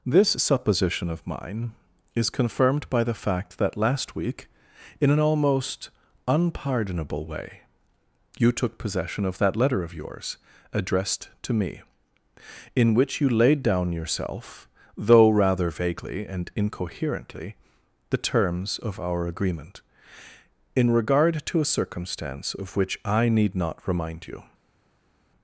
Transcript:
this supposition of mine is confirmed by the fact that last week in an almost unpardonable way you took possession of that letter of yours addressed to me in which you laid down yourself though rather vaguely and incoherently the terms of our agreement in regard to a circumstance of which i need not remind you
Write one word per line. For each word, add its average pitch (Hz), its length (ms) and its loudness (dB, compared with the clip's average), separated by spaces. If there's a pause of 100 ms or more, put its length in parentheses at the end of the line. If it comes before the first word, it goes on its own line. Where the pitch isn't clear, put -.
this 175 260 4
supposition 95 800 0
of 80 160 -8
mine 110 480 -8 (400)
is 117 160 0
confirmed 131 580 0
by 120 140 2
the 117 100 0
fact 98 460 -4
that - 180 0
last 117 380 -2
week 95 320 -6 (520)
in 139 120 4
an 147 80 4
almost 147 720 0 (360)
unpardonable 113 1000 0
way - 380 -10 (760)
you 120 120 4
took - 280 -2
possession 95 480 -4
of 92 120 -4
that 98 200 2
letter 120 260 0
of 85 100 -10
yours - 440 -12 (340)
addressed 98 600 -2 (100)
to - 100 -6
me 104 300 -2 (920)
in 113 200 4
which 127 260 2
you 143 80 2
laid 127 340 4
down 92 300 0
yourself - 800 -8 (260)
though 113 320 8
rather 95 420 4
vaguely 87 560 -6
and 87 300 -8
incoherently 101 1040 -6 (500)
the 127 100 0
terms 95 600 -2
of 104 220 -8
our 87 280 -2
agreement 85 540 -4 (960)
in 120 140 4
regard 139 580 2
to 165 120 0
a 147 60 0
circumstance - 920 -6
of - 220 -8
which 98 280 0
i 113 260 2
need 107 260 2
not 87 320 -2
remind 82 400 -4
you - 200 -12 (960)